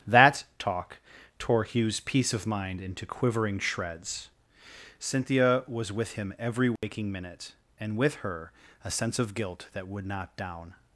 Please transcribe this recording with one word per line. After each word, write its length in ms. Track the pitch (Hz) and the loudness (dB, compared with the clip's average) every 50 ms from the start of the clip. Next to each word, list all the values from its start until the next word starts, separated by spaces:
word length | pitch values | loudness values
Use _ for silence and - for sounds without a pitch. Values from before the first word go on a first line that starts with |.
| _ | _
That 360 | 104 107 123 131 143 143 - - _ _ | 8 10 10 10 10 8 2 -12 _ _
talk 420 | _ - - 92 90 - _ - - _ - - - - - _ | _ -4 -4 -2 -4 -8 _ -18 -20 _ -20 -20 -20 -20 -20 _
tore 280 | _ - - 120 113 104 | _ 0 2 2 2 2
Hugh's 340 | - - 117 113 113 107 - | 2 0 0 2 2 -2 -4
peace 340 | - - - 135 123 - - | -6 0 0 2 2 2 -2
of 140 | 107 - | -2 -2
mind 340 | 110 107 101 95 92 92 92 | -2 -2 -2 -4 -4 -6 -6
into 240 | 95 92 95 - - | -8 -8 -8 -10 -10
quivering 540 | - - - - 123 110 113 110 104 98 95 | -10 -4 0 0 0 2 2 0 0 0 -2
shreds. 720 | - - - - 92 85 82 82 - - - - - - _ _ _ _ _ _ - - - - - - - _ | -2 -4 -2 -2 -6 -6 -8 -10 -10 -10 -10 -10 -12 -16 _ _ _ _ _ _ -20 -20 -20 -20 -20 -20 -18 _
Cynthia 640 | - - - 135 127 - 135 131 127 127 123 131 - | -6 -2 -2 -2 0 2 4 4 6 6 6 4 0
was 240 | - 117 117 113 98 | -4 -6 -6 -4 -4
with 220 | 101 110 113 - - | -2 -4 -4 -4 -4
him 200 | - 104 95 95 - | -6 -6 -6 -6 -4
every 300 | 117 120 110 120 127 123 | -6 -4 0 2 2 2
waking 420 | 113 - - 101 - 113 107 101 | 2 0 -6 -8 -6 -4 -4 -4
minute, 420 | 95 92 90 90 87 - - - - _ _ _ _ _ | -4 -6 -8 -10 -12 -14 -16 -18 -18 _ _ _ _ _
and 180 | 107 107 107 | -6 -4 0
with 180 | 110 135 147 - | 2 2 0 0
her 360 | - - 101 87 82 82 87 _ - - - - _ - | -2 -6 -6 -6 -6 -10 -14 _ -20 -20 -20 -20 _ -10
a 80 | 95 | -6
sense 280 | - - 117 113 - - | -4 -2 -2 -2 0 0
of 140 | 123 104 98 | -2 -2 -2
guilt 340 | 110 107 92 90 - - - - | -4 -4 -6 -6 -10 -16 -12 -10
that 140 | 101 92 | -10 -8
would 180 | 95 101 101 98 | -8 -8 -8 -6
not 300 | 98 101 95 92 - _ | -6 -6 -6 -8 -10 _
down. 380 | - 98 90 87 85 85 87 92 _ _ _ _ | -10 -8 -8 -8 -12 -14 -16 -20 _ _ _ _